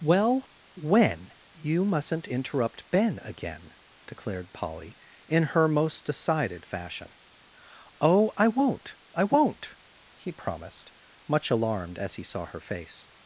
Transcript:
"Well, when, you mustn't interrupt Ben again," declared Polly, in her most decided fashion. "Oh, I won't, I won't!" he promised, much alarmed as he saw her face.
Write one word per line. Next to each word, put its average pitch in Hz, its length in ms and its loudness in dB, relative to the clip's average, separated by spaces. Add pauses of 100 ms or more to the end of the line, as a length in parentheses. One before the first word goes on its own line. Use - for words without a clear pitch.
"Well, 208 480 2 (240)
when, 151 580 2 (220)
you 160 320 -2
mustn't 165 420 -2
interrupt 127 640 -2
Ben 185 300 2
again," 82 560 -10 (320)
declared 92 440 -8
Polly, 82 460 -10 (300)
in 160 160 2
her 160 240 4
most 156 380 0
decided 139 600 -2
fashion. - 460 -10 (880)
"Oh, 190 340 4
I 214 120 4
won't, 247 480 0 (180)
I 175 120 2
won't!" 269 500 2 (400)
he - 160 -10
promised, 87 600 -8 (360)
much 147 240 0
alarmed 104 480 -2
as 92 160 -4
he 87 80 -8
saw 87 240 -4
her 85 120 -12
face. - 500 -10 (160)